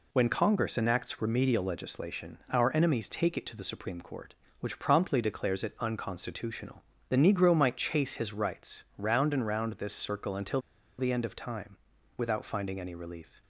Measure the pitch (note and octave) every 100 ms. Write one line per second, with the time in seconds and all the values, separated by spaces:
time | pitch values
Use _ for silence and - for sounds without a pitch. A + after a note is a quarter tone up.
0 | _ C3 A#2+ - F#3+ G#3 G2 - A2+ A#2+
1 | - - A2 A#2+ C3 A2 F#2 E2+ F#2 -
2 | F2 - F2 - - B2+ B2 D#3 E3+ B2
3 | - - E3+ C#3 - G#2 F#2+ G#2 - F2
4 | - F2+ - - _ _ A#2 - - D3
5 | F#3 C3 G#2+ - G2+ F#2+ A2 - A2+ A2
6 | - F2 - - A2+ - F#2+ - _ _
7 | _ B2+ E3 F#3 F3+ E3 C3+ - - D3+
8 | C3+ - G#2 G#2 G#2 - - - - -
9 | G#2 A#2+ D3 C#3+ A2 G#2+ A2+ G#2 G2+ -
10 | - G#2 G#2 F#2+ G2+ C3+ - _ _ -
11 | B2+ B2 A2+ - - A2+ - - _ _
12 | _ - A#2 G#2+ - G#2 G2 F#2+ F#2 E2+
13 | E2+ E2+ D#2 -